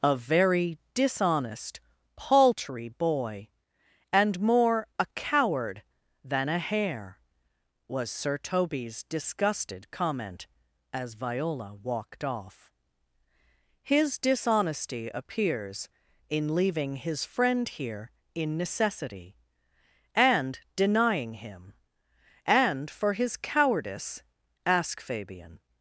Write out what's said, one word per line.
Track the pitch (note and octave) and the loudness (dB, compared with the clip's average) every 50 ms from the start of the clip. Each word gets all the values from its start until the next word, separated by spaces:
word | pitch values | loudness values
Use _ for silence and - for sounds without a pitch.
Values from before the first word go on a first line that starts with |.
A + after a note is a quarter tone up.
| - | 4
"A | C#3+ C#3+ | 4 2
very | B2 A#2 A#2+ D#3 E3+ F#3+ F#3+ F3+ F3 F3 E3+ E3 - _ _ _ | 2 0 2 4 4 6 6 4 2 2 0 -4 -8 _ _ _
dishonest, | B3 C4+ C4 - - G3+ F3 D#3+ D3 C3 A2+ G#2+ - - - - - _ _ _ _ _ _ _ | 2 2 2 2 2 2 2 2 2 0 -4 -6 -10 -12 -14 -14 -16 _ _ _ _ _ _ _
paltry | - - - C4+ C#4 C4+ B3+ - - - - C3 A#2 A#2 | -16 0 4 6 8 8 8 6 2 -6 -8 -8 -8 -8
boy, | A#2 B2 _ E3+ E3 D#3 C#3 B2 A2 G#2+ G2+ G#2+ _ _ _ _ _ _ _ _ _ _ _ _ _ - | -10 -4 _ 0 2 2 0 -2 -4 -6 -10 -12 _ _ _ _ _ _ _ _ _ _ _ _ _ 4
and | G3 G#3 G#3 G3 F3 | 4 4 4 2 2
more | G3+ A3+ A#3 B3 A#3+ A#3 A3+ A3 G#3+ _ _ | 2 4 6 6 6 4 2 0 -2 _ _
a | - F#3 | -2 -2
coward | _ _ - - - D4 D4 C4 G#3 D#3+ C3 A#2 G#2+ F#2+ G2+ _ _ _ _ _ _ _ _ _ | _ _ -10 -4 2 2 4 4 4 2 0 -2 -4 -6 -10 _ _ _ _ _ _ _ _ _
than | C3 C#3 C3+ C3+ | -2 -2 0 0
a | C#3+ D#3+ | 0 -2
hare," | F3 D#3+ - G#3+ G#3+ G#3+ F#3 C#3+ A2+ G2+ F#2 F2+ _ _ _ _ _ _ _ _ _ _ _ _ _ _ | -2 -2 -2 -2 -2 0 -2 -4 -6 -10 -12 -16 _ _ _ _ _ _ _ _ _ _ _ _ _ _
was | - B2+ C3 A#2+ A2+ | -6 -4 -4 -4 -4
Sir | - - - D3 C#3+ | -6 -4 -2 -2 -2
Toby's | C#3+ - - F#3 F#3 F3+ D#3+ D#3 C3 A#2+ A#2 A2+ - - _ | -2 -4 -2 0 0 0 0 -2 -6 -6 -8 -10 -12 -10 _
disgusted | D#3 D#3 - - - - G3+ G#3 G#3+ - - - F#2+ F#2 - _ | -6 -6 -6 -6 -4 0 0 0 0 -2 -8 -8 -10 -12 -14 _
comment, | - - F#3 D#3+ C#3+ B2+ A2 G2 F2+ - - _ _ _ _ _ _ _ _ _ - | -4 -2 -2 -2 -2 -2 -6 -8 -10 -12 -16 _ _ _ _ _ _ _ _ _ -8
as | C3 B2+ A#2+ A2 | -6 -6 -8 -8
Viola | G#2+ B2+ B2 A#2+ B2+ D3+ E3 D#3 B2+ G#2+ G2 G#2 | -6 -4 -4 -2 -2 -2 -2 -4 -6 -8 -12 -14
walked | G2+ G#2 B2+ B2 A2+ - _ - _ - | -8 -4 -4 -4 -4 -4 _ -10 _ -4
off. | C#3 B2+ A2 F#2 G2+ - _ - _ _ _ _ _ _ _ _ _ _ _ _ _ _ _ _ _ _ _ _ _ _ _ | -4 -4 -6 -8 -12 -20 _ -20 _ _ _ _ _ _ _ _ _ _ _ _ _ _ _ _ _ _ _ _ _ _ _
"His | _ - C#4 D4 D#4 C#4+ - - | _ 2 4 4 4 2 -2 0
dishonesty | - C4 C4 - - A#3+ A3 G#3+ G3 E3 D3+ - - - - A#2 A2+ A#2 - | 2 2 2 2 2 2 2 4 2 0 -2 -6 -8 -8 -6 -6 -6 -6 -8
appears | B2+ - _ - - G#3+ F3+ C#3 A2+ G2+ G2 G2 - - - _ _ _ _ _ _ _ _ | -8 -10 _ -2 0 0 0 0 -2 -4 -8 -10 -12 -12 -14 _ _ _ _ _ _ _ _
in | D3+ D#3 D3+ D3+ D#3 | -2 -2 0 0 2
leaving | F3 F#3 G3 E3+ D#3 C#3+ C#3 C#3 | 2 2 2 2 0 -2 -2 -4
his | C3 - E3 D#3 C#3+ - | -4 -4 -4 -4 -4 -6
friend | - - - B3 B3 B3+ B3 A#3+ | -6 -2 0 2 2 2 0 -2
here | - - - C#3 A#2 A2 G#2 A2 - _ _ _ _ _ | -4 -6 -6 -6 -6 -6 -8 -10 -14 _ _ _ _ _
in | E3 D#3+ D#3 D#3 | -4 -2 -2 -2
necessity, | D#3+ F3+ - - - A3+ G#3 - - D3 B2 G2+ F#2 F2 F#2 - _ _ _ _ _ _ _ _ _ _ _ _ _ _ _ _ | -2 -4 -4 -2 0 -2 -2 0 -6 -10 -10 -10 -14 -16 -18 -20 _ _ _ _ _ _ _ _ _ _ _ _ _ _ _ _
and | - B3 C4 A#3 D#3+ C3+ C3 C3 - _ _ _ | 4 4 6 4 2 0 -2 -6 -8 _ _ _
denying | - G3 G3+ G#3 A3 A#3 A#3 G#3 D#3 A#2+ A2+ A2 | 0 2 4 4 4 4 2 2 0 -2 -4 -8
him; | G#2 A#2 A2 G2 F2+ F2+ G2 - _ _ _ _ _ _ _ _ _ _ _ _ _ _ | -10 -12 -14 -14 -14 -18 -20 -20 _ _ _ _ _ _ _ _ _ _ _ _ _ _
and | - G3+ B3+ C4 G#3 D3 C3+ C#3+ D#3 | 2 4 4 4 2 0 -2 -6 -8
for | - - - G#3 G3+ | -6 0 0 0 2
his | G3 B3 A#3+ - | 0 -2 -2 -2
cowardice, | - - - - D4+ D4 C4+ A3 E3 F#2+ G#2 F#2+ G#2 - - - - _ _ _ _ _ _ _ _ _ | -8 -10 -2 2 4 4 4 4 0 -2 -4 -8 -8 -10 -12 -12 -14 _ _ _ _ _ _ _ _ _
ask | F3 F#3 F3+ E3 - - - | 2 4 4 2 -2 -8 -10
Fabian." | - - B2 A2 G2+ - F#2+ F2+ E2+ E2 E2 - _ _ _ _ | -6 -6 -4 -4 -4 -8 -12 -14 -14 -16 -18 -20 _ _ _ _